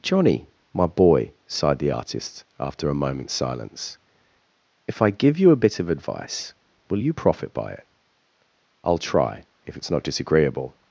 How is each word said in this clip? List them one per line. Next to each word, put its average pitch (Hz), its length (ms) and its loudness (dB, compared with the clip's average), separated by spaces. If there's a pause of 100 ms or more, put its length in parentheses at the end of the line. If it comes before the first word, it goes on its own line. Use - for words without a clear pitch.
"Johnny, 160 460 2 (260)
my 90 140 2
boy," 80 440 4 (160)
sighed 71 320 0
the 71 120 0
artist, - 540 -10 (140)
after 71 320 -6
a 71 40 -2
moment's 67 400 -6
silence, 62 640 -8 (880)
"if - 140 -2
I 107 80 6
give 139 280 2
you 185 140 8
a 147 40 8
bit 107 220 2
of 85 120 -4
advice, - 640 -8 (360)
will 101 100 -2
you 135 140 -2
profit - 420 -6
by 52 200 -8
it?" - 140 -18 (1000)
"I'll 85 140 2
try, 62 460 -2 (200)
if - 100 -14
it's - 160 -10
not 78 120 0
disagreeable." 69 760 0 (140)